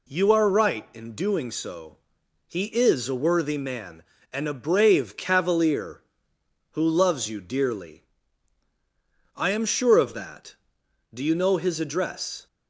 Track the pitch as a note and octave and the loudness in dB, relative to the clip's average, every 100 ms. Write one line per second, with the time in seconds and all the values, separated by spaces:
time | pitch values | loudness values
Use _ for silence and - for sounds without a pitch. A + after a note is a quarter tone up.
0 | _ C#3+ G3 G#3+ G#3+ G3 G#3+ A2+ - A#2 | _ 0 2 4 4 2 2 -2 -10 -14
1 | A2+ A2 G3+ F#3+ B2 - G#2+ F2 D#2+ _ | -14 -4 -2 -2 -4 -8 -10 -12 -14 _
2 | _ _ _ _ _ F3 G3+ A#3 B3 C#3 | _ _ _ _ _ -6 -4 2 4 4
3 | A2+ B2+ D#3 F3 D3 D3 C3+ B2 F#2+ E2 | 0 -2 0 0 0 -4 -4 -8 -10 -16
4 | _ _ _ C3+ D3+ C#3 C#3+ F#3 A3 E3+ | _ _ _ -6 -6 -6 -2 2 6 4
5 | A2+ - - F#3 F3 E3+ D#3+ C3+ F2+ - | 2 -8 0 0 2 2 2 0 -4 -12
6 | _ _ _ _ _ _ _ - D#3+ D#3+ | _ _ _ _ _ _ _ -2 0 4
7 | F#3 D3 G#2+ G#2 F2+ C3 C3 G#2+ E2+ D2 | 2 2 -6 -8 -6 -2 -2 -2 -10 -20
8 | _ _ _ _ _ _ _ _ _ _ | _ _ _ _ _ _ _ _ _ _
9 | _ _ _ - E3+ G#3 A3 - B3 G3+ | _ _ _ -4 -2 0 -2 0 6 6
10 | B2 G#2+ F2+ D2+ - - _ _ _ _ | 6 -4 -12 -16 -20 -20 _ _ _ _
11 | _ A2 D3 E3 F#3 F#3 F3 D#3 D3+ D#3 | _ -4 -2 2 2 2 0 -2 -4 -2
12 | E3 - - - - _ | -4 -6 -10 -12 -18 _